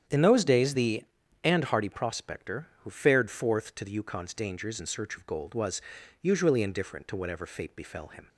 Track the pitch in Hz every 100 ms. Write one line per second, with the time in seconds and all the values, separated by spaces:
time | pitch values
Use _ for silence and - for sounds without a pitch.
0 | _ 143 175 247 151 123 135 139 120 110
1 | - _ _ _ 156 170 113 110 101 -
2 | 117 - - 80 - 107 165 _ 107 -
3 | 147 135 117 - 120 110 - - 101 104
4 | - 95 90 - 104 90 107 110 - -
5 | 107 - - 78 76 117 101 - - -
6 | - _ 170 190 170 127 101 95 95 73
7 | - 98 90 85 85 - 82 - 78 80
8 | 76 - 90